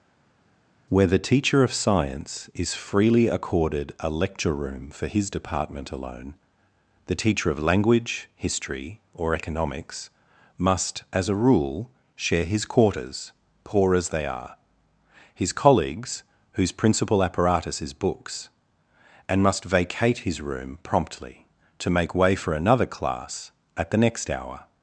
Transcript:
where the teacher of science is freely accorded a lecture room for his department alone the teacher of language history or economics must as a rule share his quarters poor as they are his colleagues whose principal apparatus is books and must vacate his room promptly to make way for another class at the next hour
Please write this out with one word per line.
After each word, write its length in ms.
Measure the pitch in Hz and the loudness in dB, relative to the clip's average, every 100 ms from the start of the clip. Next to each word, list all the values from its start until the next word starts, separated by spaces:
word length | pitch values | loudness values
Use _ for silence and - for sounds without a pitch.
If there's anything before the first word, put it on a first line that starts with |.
| _ _ _ _ _ _ _ _ _ | _ _ _ _ _ _ _ _ _
where 180 | 95 95 | 4 6
the 120 | 107 | 4
teacher 440 | - 127 139 139 | 4 2 4 4
of 80 | 123 | 4
science 760 | - 113 95 69 67 85 - - | 2 2 2 0 -6 -12 -14 -14
is 180 | - 85 | -8 -6
freely 540 | - - 101 110 117 113 | -6 -2 2 4 4 2
accorded 640 | 80 - 90 78 76 69 - | 0 -2 0 0 -2 -6 -6
a 100 | 80 | -4
lecture 460 | 78 95 - 90 | -2 -2 -2 -4
room 340 | 73 69 65 67 | -2 -6 -8 -14
for 180 | - 76 | -8 -2
his 220 | 104 101 | -2 -2
department 640 | 87 - 80 76 71 65 | -8 -6 -4 -4 -8 -10
alone 420 | 67 65 62 67 - _ _ _ _ _ _ | -10 -10 -12 -14 -16 _ _ _ _ _ _
the 100 | - | -6
teacher 360 | 90 110 98 90 | -2 0 2 0
of 120 | 71 | 0
language 640 | 78 95 107 117 117 - - | 2 2 4 2 2 -10 -12
history 640 | _ 92 - - 67 71 107 _ | _ -6 -6 -8 -10 -10 -16 _
or 220 | - 82 | -6 -2
economics 760 | 80 - 80 78 67 - - - _ _ _ _ - | -2 -2 -4 -4 -4 -12 -16 -16 _ _ _ _ -2
must 460 | 92 92 - - _ | 0 0 -2 -8 _
as 160 | 95 92 | -2 0
a 60 | |
rule 560 | 101 123 104 69 76 123 _ _ | 2 4 4 2 -6 -10 _ _
share 300 | - - 85 | -8 -2 0
his 200 | 82 107 | 0 -2
quarters 680 | - - 110 87 64 - - _ _ _ | 2 4 4 2 -8 -12 -16 _ _ _
poor 300 | - 104 95 | -2 2 4
as 140 | 90 87 | 2 0
they 160 | 80 | -4
are 320 | 71 62 62 - _ _ _ _ _ - - | -4 -6 -12 -20 _ _ _ _ _ -20 -20
his 180 | _ 92 | _ -4
colleagues 720 | - 143 120 69 85 - - _ _ _ | 4 6 6 2 -6 -10 -14 _ _ _
whose 200 | - 90 | 0 0
principal 500 | - 113 107 107 101 | 2 2 2 2 2
apparatus 600 | 90 - 87 87 82 - | 2 2 2 0 -2 -8
is 100 | 76 | -10
books 560 | 69 95 - - - - _ _ _ _ _ _ - - | -4 -4 -4 -12 -14 -16 _ _ _ _ _ _ -20 -2
and 140 | 95 | 2
must 220 | 98 - | 2 0
vacate 640 | 90 92 90 - 117 120 98 | 0 0 0 0 0 0 -4
his 120 | 78 | -4
room 380 | 71 65 65 65 | -6 -8 -10 -14
promptly 640 | - 98 76 - 64 - _ _ _ _ | -2 -2 -2 -10 -16 -18 _ _ _ _
to 140 | 101 | 0
make 240 | 87 82 | 2 2
way 200 | 87 92 | 4 4
for 200 | 95 - | 4 -2
another 320 | 78 90 127 95 | 0 2 4 2
class 640 | - 69 62 65 - - _ _ - | -2 -6 -6 -10 -16 -18 _ _ -8
at 140 | 85 | -2
the 80 | 107 | 2
next 320 | 117 - - | 2 0 -6
hour 300 | 67 64 67 - _ | -6 -8 -14 -18 _